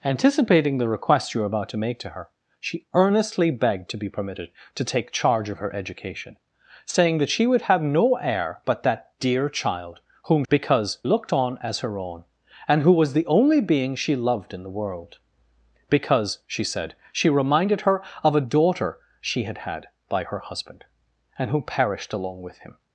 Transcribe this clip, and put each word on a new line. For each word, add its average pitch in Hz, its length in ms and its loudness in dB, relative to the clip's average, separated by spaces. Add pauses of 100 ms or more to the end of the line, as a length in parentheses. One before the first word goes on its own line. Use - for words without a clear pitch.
Anticipating 151 760 4
the 120 100 0
request 127 440 0
you 117 80 0
were 104 60 0
about 101 220 -4
to - 80 -8
make 113 220 -4
to - 100 -12
her, 87 200 -14 (300)
she - 340 -8
earnestly 196 580 2
begged 110 380 -2
to - 80 -10
be 104 120 -6
permitted 95 400 -8 (260)
to - 80 -4
take 117 280 -2
charge 113 380 0
of 101 100 -8
her 104 160 -6
education, - 640 -10 (480)
saying 165 340 2
that 143 100 0
she - 160 0
would 247 180 2
have 185 180 2
no 160 340 2
heir 95 500 -4
but - 180 -2
that 117 360 -2
dear 131 280 0
child, 87 520 -6 (240)
whom 151 240 2
because 127 560 2
looked 202 280 0
on 131 300 -2
as 113 180 -6
her 107 180 -4
own, 87 260 -8 (440)
and 151 140 2
who 165 100 6
was 156 220 4
the 147 120 2
only 269 360 4
being 135 340 0
she 147 200 0
loved 120 380 -2
in 92 100 -10
the 95 60 -10
world; 95 480 -8 (680)
because 127 580 2
she - 180 -6
said 85 300 -6 (200)
she - 160 2
reminded 151 520 2
her 190 200 2 (200)
of 147 140 4
a 147 60 4
daughter 143 580 0 (220)
she - 240 -4
had 107 160 -6
had 82 300 -10 (200)
by 95 140 0
her 98 160 -6
husband, - 460 -14 (520)
and 120 140 -4
who 147 100 0
perished 110 520 -2
along 92 280 -6
with 90 180 -14
him. - 180 -20 (180)